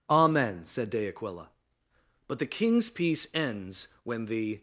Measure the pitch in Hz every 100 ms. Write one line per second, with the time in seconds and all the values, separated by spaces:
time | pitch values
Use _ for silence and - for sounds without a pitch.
0 | - 156 160 156 120 90 82 - 110 113
1 | 101 - 107 85 82 _ _ _ _ _
2 | _ _ - 131 139 - 226 233 226 -
3 | 170 156 - 160 147 104 95 95 - _
4 | - 117 107 113 110 104